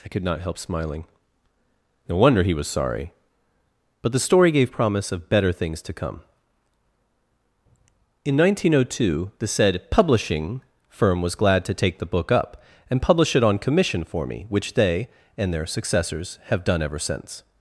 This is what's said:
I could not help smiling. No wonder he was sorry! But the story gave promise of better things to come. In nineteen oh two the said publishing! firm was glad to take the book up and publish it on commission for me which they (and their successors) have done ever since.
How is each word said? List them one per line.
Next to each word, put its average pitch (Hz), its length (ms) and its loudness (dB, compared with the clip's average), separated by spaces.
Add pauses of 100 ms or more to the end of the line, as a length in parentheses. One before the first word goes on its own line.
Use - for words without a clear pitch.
I - 60 -18
could 98 140 -4
not 85 180 -2
help 90 160 -6
smiling. 80 480 -6 (1040)
No 85 60 -2
wonder 107 280 4
he 92 100 2
was 73 140 -4
sorry! 65 460 -6 (880)
But 120 100 -4
the 127 80 -2
story 180 320 4
gave 135 220 2
promise 104 400 -2
of 90 180 -8
better 95 220 4
things 80 320 -6
to - 100 -12
come. - 280 -10 (2000)
In 139 120 -2
nineteen 175 380 4
oh 131 100 4
two 92 560 -2
the 110 80 -4
said 98 420 0
publishing! 110 720 0 (260)
firm 90 360 0
was 87 120 -2
glad 95 300 2
to 101 80 -4
take 92 260 -2
the - 60 -6
book 85 260 -2
up - 320 -2 (280)
and 127 100 0
publish 165 340 2
it 127 80 6
on 101 160 4
commission 135 440 0
for 78 220 -6
me 62 240 -10
which 101 260 -2
they 101 340 2 (280)
(and 95 160 -2
their 80 140 -4
successors) - 760 -4
have 92 200 -2
done 85 180 0
ever 76 160 -6
since. - 440 -8 (180)